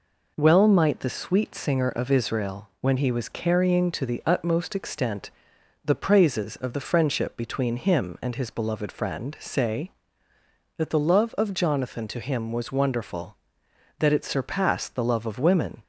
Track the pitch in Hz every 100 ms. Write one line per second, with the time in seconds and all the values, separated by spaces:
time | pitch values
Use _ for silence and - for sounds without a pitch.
0 | _ _ _ - 151 175 214 190 156 -
1 | 127 - - 190 214 - - 131 127 -
2 | 127 135 - 113 101 98 - _ 135 131
3 | 139 120 - - 170 180 185 180 180 -
4 | 120 120 - 175 170 170 - 190 - -
5 | 120 101 - _ _ _ _ _ - 139
6 | - 202 165 113 95 - 127 139 - 170
7 | 156 - - - 117 - 123 120 196 160
8 | 92 87 123 120 123 - 110 104 104 -
9 | 101 80 120 147 - - 117 113 175 _
10 | _ _ _ _ _ _ _ - 156 156
11 | 147 190 226 - 214 185 170 143 127 -
12 | 110 123 127 127 113 117 117 135 139 123
13 | - 90 90 - _ _ _ _ _ _
14 | 151 151 - 139 - - 185 92 - -
15 | 120 117 113 107 151 190 92 -